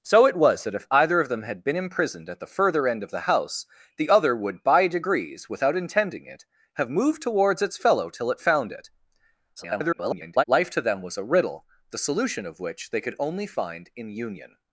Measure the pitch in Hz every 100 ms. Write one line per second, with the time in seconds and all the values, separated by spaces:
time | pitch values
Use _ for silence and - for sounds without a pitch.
0 | - 214 262 180 147 90 110 98 - 135
1 | 160 175 139 113 107 98 135 165 185 180
2 | 156 85 82 87 - - 190 156 131 113
3 | 101 92 - 143 - - - _ _ -
4 | 151 208 151 120 101 90 135 160 185 175
5 | 175 160 78 67 - 104 139 175 180 214
6 | 202 110 135 135 _ _ _ - 123 151
7 | 277 311 247 208 196 180 196 - - 131
8 | 85 - 120 123 - 151 107 - - _
9 | _ _ _ _ _ - - 101 165 -
10 | - 98 82 117 123 139 180 - 127 98
11 | 90 98 104 180 113 73 _ _ _ 110
12 | - 151 254 - 90 80 87 85 - 113
13 | 123 - 143 180 208 - 92 85 90 -
14 | 110 104 117 90 64 _ _